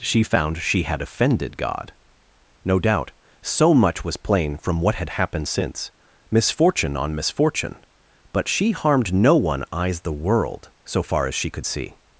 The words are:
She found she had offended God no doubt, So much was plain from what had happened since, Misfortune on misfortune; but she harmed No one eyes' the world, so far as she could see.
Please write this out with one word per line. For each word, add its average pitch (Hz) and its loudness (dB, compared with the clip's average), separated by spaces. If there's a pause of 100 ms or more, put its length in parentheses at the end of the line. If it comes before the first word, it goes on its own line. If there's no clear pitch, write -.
She - 2
found 78 0
she 87 -2
had 73 -4
offended 78 0
God - -6 (680)
no 95 2
doubt, 95 0 (300)
So - 4
much 101 4
was 82 -4
plain 78 0
from 85 -2
what 98 2
had 90 -6
happened 80 -4
since, - -4 (400)
Misfortune 110 2
on 76 -2
misfortune; - -2 (560)
but 95 0
she 208 0
harmed 131 2
No 123 6
one 76 0
eyes' 87 -2
the 82 -6
world, 78 -2 (140)
so - -2
far 73 -2
as 65 -6
she 85 -4
could - -8
see. - -8 (240)